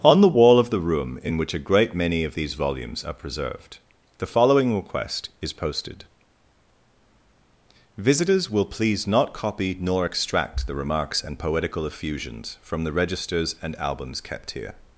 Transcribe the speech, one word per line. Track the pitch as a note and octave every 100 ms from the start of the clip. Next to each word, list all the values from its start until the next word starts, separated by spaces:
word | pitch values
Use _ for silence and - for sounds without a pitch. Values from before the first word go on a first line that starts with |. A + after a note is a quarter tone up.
On | D3+ E3
the | G3+
wall | A#2+ A#2+ B2
of | A#2
the | G#2+
room | E2 D#2 B1+ B1
in | E2 E2
which | D#2+
a | D#2+
great | C#2+ G2 A2+
many | F2+ F2 E2+
of | D#2
these | D2+ D2
volumes | C#2 C#2+ C2 A#1+ -
are | D#2
preserved, | - C#2+ D2+ C2+ - - - _ _ _ _
the | F#2
following | A#2 B2 C#3 B2+ G#2
request | F2 - A1 - - _
is | D#2
posted: | - D#2+ C#2+ - - - _ _ _ _ _ _ _ _ _ _ _ _ _ _ _ _ _ _ -
'Visitors | G#2+ C#3+ F3 F#3+ F3
will | G#2+ G2
please | - A2 G2+ G2
not | A2 C#3
copy | - G#2+ G2+ F#2+ F#2
nor | F2+ F#2
extract | F2 - - F2+ D2 - -
the |
remarks | C#2 C#2 D#2 D2 -
and | D2+ D2
poetical | D#2+ D#2+ D#2+ E2+ D2+
effusions | - D#2 D2 C#2 A1+ - -
from | - E2
the | D#2+
registers | D#2 F2 F2+ - E2+ E2 -
and | E2 -
albums | D2 C#2 C2 -
kept | - - -
here. | - G1+ - -